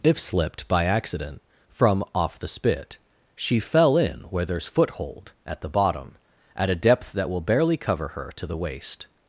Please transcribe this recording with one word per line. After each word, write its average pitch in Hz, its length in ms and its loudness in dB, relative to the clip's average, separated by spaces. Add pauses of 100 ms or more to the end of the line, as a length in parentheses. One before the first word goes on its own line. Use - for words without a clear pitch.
If 160 160 4
slipped, - 480 -2
by 87 180 2
accident, 78 560 -2 (280)
from 98 340 2 (120)
off 85 240 0
the 90 80 -6
Spit, - 500 -2 (380)
she - 240 0
fell 156 380 4
in 80 320 -2
where 87 160 -2
there's 87 200 -4
foothold - 640 -2 (140)
at 82 140 -8
the - 80 -8
bottom, 78 500 0 (380)
at 95 140 0
a 92 60 2
depth 117 360 4
that 95 180 -2
will 90 100 -2
barely 143 360 2
cover 78 320 -4
her 67 280 -10
to - 100 -8
the 80 100 -6
waist. - 520 -8 (200)